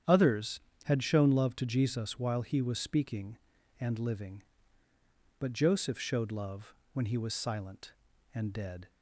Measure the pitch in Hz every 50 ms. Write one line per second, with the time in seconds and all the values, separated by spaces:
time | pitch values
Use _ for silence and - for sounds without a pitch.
0 | _ - 175 185 196 139 110 104 110 - - - _ _ _ _ - - 143 135
1 | 123 - - 156 147 143 135 135 131 127 - - 131 120 113 131 135 127 - 120
2 | 110 - - - 123 123 120 123 117 - - 139 127 123 117 - - - - 151
3 | 139 - 120 104 95 101 113 - _ _ _ _ _ _ _ _ 127 120 117 110
4 | 117 117 113 98 104 95 98 101 - _ _ _ _ _ _ _ _ _ _ _
5 | _ _ _ _ _ _ _ _ 139 131 120 - 143 170 196 185 - - 120 -
6 | - - 143 120 113 104 110 104 101 98 98 98 107 - - _ _ _ _ 135
7 | 123 101 120 120 110 113 - - - - 107 107 98 95 95 - - - _ _
8 | _ _ _ _ _ _ - 117 110 104 98 113 101 92 90 87 90 - _ _